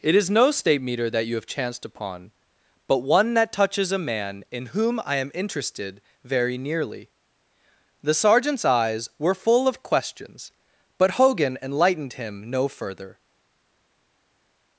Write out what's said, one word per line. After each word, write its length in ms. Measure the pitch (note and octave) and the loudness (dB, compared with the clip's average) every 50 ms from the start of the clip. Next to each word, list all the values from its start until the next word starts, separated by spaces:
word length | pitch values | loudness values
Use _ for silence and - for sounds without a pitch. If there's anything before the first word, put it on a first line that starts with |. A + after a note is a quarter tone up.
It 140 | - D#3 E3 | 2 4 4
is 140 | G#3 F#3 F3 | 4 4 4
no 220 | G#3 A3 B3 D4 | 4 4 4 4
State 300 | D4 - - E3+ D3 C#3 | 4 0 2 2 2 2
meter 280 | C3 B2+ B2 A#2 A#2 A#2 | 0 -4 -2 -2 -2 0
that 180 | A2 A2+ A#2 | 0 -2 -2
you 80 | A#2 A#2 | 0 -4
have 100 | A2+ - | -4 -4
chanced 400 | - - D3 C3 B2 A#2+ - - | -6 -6 -4 -4 -4 -6 -8 -12
upon, 460 | A2+ _ - G#2+ G2 F#2 F2+ F2+ G#2 _ _ _ _ _ _ _ _ _ _ _ | -14 _ -8 -8 -8 -8 -10 -14 -20 _ _ _ _ _ _ _ _ _ _ _
but 120 | - C3+ B2+ | 0 0 0
one 360 | C3 C3+ D#3 F#3 G#3+ A#3 A#3 | 2 4 4 4 4 4 2
that 180 | A3+ A3+ A3 - | 0 0 0 2
touches 380 | - G3+ G3 - G3+ G3 E3+ | 0 0 0 2 -4 -2 -2
a 60 | F#3+ | -2
man 460 | F#3+ E3+ C3 A2+ G#2+ G2+ G2 G2 G2 - _ | -4 -2 -2 -4 -2 -4 -6 -8 -10 -14 _
in 160 | - B2 B2+ | -10 -10 -10
whom 320 | A#2 - G3+ A3+ A#3 A#3+ A#3 - | -6 -2 -2 0 0 0 -4 -4
I 100 | - C#3+ | -2 -2
am 160 | C3+ C3+ C#3+ - | -2 -2 -4 -4
interested 680 | E3+ G3 G3+ - D3 B2+ - _ - G2+ G2 F#2+ G#2 _ _ _ _ _ | -6 -6 -4 -6 -6 -6 -6 _ -8 -10 -10 -10 -14 _ _ _ _ _
very 340 | B2 C3+ B2+ B2 B2 B2+ | -2 0 0 0 0 -2
nearly." 540 | B2+ C3 C#3+ D#3+ E3 C#3+ A2 G#2 G#2 G#2+ _ _ _ _ _ _ _ _ _ _ _ _ _ _ _ _ _ _ _ - | -4 -4 -4 -4 -4 -4 -4 -6 -12 -16 _ _ _ _ _ _ _ _ _ _ _ _ _ _ _ _ _ _ _ -2
The 100 | D3 D#3 | 0 0
sergeant's 520 | - - G#3 A3 B3 A#3+ D4 D4 - - | 2 4 4 4 4 4 0 -4 0 0
eyes 420 | D3 B2+ A#2+ A2+ A2+ A2 A2+ A#2 - _ | 2 2 2 2 0 -2 -4 -8 -10 _
were 180 | _ C#3+ F3 F#3+ | _ 0 0 0
full 320 | - - A3 A#3 B3 C4 | 0 2 2 2 4 2
of 160 | C4 A3+ - - | 0 -2 -2 -4
questions, 680 | - E3 C#3 - - - - - - - B2 - - _ _ _ _ _ _ _ _ _ | 0 0 0 0 -4 -14 -14 -18 -18 -16 -18 -20 -20 _ _ _ _ _ _ _ _ _
but 140 | _ F#3 F#3+ | _ 0 2
Hogan 460 | F3+ - C4 C4+ B3+ F3+ D3+ C3 B2+ - | 4 4 4 4 4 2 0 -2 -2 -6
enlightened 520 | C3 C3+ C#3 C#3+ E3+ F#3+ F3+ D#3 D3 B2+ - | -8 -6 0 2 2 2 2 0 -6 -10 -8
him 360 | - A#2+ G#2+ G2+ G2+ G#2 A#2 | -8 -10 -8 -8 -10 -10 -4
no 180 | B2+ C3 C3+ | -2 -2 -2
further. 540 | C3+ - - A2+ G2 F#2+ F2+ G2 F#2+ F#2+ _ _ _ _ _ _ _ _ _ _ _ _ _ _ _ _ _ _ _ _ _ _ _ _ _ _ _ _ _ _ _ _ | -2 -4 -8 -8 -8 -8 -10 -12 -16 -16 _ _ _ _ _ _ _ _ _ _ _ _ _ _ _ _ _ _ _ _ _ _ _ _ _ _ _ _ _ _ _ _